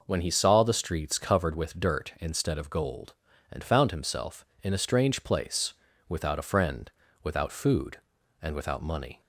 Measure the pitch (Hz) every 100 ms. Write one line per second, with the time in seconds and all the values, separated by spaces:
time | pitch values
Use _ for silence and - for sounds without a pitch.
0 | - 92 85 - 98 107 113 110 - 82
1 | 76 - - 98 82 80 80 90 92 76
2 | - - 82 80 - 76 73 82 71 62
3 | - _ _ _ _ - - 123 143 82
4 | - 64 - - _ _ 98 95 - 127
5 | 135 131 - 85 - - - - _ _
6 | _ 82 76 73 - 98 85 62 - _
7 | _ _ 90 76 71 - 139 113 65 -
8 | _ _ _ _ 80 73 78 69 78 80
9 | 62 -